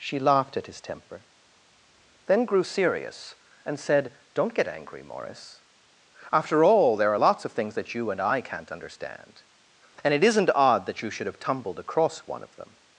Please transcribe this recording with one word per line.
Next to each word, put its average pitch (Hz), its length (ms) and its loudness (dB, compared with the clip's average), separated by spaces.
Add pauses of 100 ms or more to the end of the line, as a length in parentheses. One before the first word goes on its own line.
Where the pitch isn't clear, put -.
She - 140 -6
laughed 135 400 2
at 95 80 -6
his - 160 -16
temper; 87 440 -14 (1000)
then 220 200 2
grew 190 180 2
serious, 110 760 -4 (300)
and 147 120 -6
said: 143 360 0 (200)
"Don't 214 200 -2
get 208 120 -2
angry, 78 380 -14
Morris. - 580 -16 (680)
After 156 320 2
all, 170 320 6
there 104 160 4
are 104 80 0
lots 156 300 2
of - 60 -8
things 107 200 -4
that - 220 -6
you 117 160 -4
and 95 100 -4
I 117 220 0
can't 82 320 -12
understand, - 680 -16 (600)
and 147 100 2
it 147 120 4
isn't 214 280 4
odd 120 340 4
that - 140 -8
you 107 100 -6
should - 160 -8
have 92 120 -10
tumbled 113 400 -6
across - 480 -2
one - 160 -10
of - 140 -20
them. - 180 -20 (240)